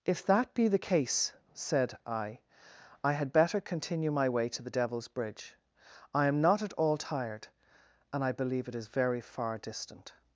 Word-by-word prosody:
"If 180 -1 0
that 205 +6 +4
be 230 -2 +5
the 200 -2 +4
case," 165 - +2 0.2
said 130 -3 0
I, 110 0 -5 0.6
"I 140 +1 +4
had 145 -2 -2
better 170 +7 +5
continue 165 -3 -2
my 140 -2 +3
way 120 -1 +1
to 115 - -5
the 125 - -10
Devil's 120 -1 -1
Bridge; 115 -5 -7 0.6
I 145 +1 +4
am 145 +1 +3
not 195 +6 +6
at 210 -2 -4
all 155 -1 +2
tired, 125 -8 -5 0.6
and 145 -1 -2
I 130 - +2
believe 130 -1 -2
it 125 - -8
is 115 -2 -6
very 125 +1 0
far 115 -1 -5
distant." - - -10
135 Hz, 180 wpm, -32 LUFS, 120-160 Hz, 0.6 s, not